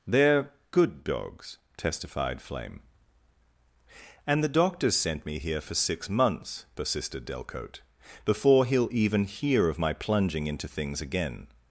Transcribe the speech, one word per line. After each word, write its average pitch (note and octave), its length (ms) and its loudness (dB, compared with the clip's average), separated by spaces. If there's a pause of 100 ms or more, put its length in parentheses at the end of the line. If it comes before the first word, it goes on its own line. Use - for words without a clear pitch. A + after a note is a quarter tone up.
"They're... C#3 440 4 (200)
good A#2 320 2
dogs," G#1+ 540 -6 (200)
testified C2+ 640 -4
Flame. A1+ 400 -10 (1400)
"And D3+ 180 2
the D3+ 60 0
Doctor's D#3 460 2
sent D#2+ 300 -2
me D2+ 140 -6
here D#2 220 -2
for - 140 -10
six - 340 -4
months," G#2+ 560 -2 (100)
persisted C#2+ 500 -6
Delcote, B1+ 560 -10 (440)
"before C3 400 6
he'll B2 260 0
even G#2+ 340 2
hear A#2 420 2
of D2+ 120 0
my D#2 140 0
plunging F2 540 0
into D2 200 -6
things C#2+ 340 -6
again!" C#2 460 -6 (220)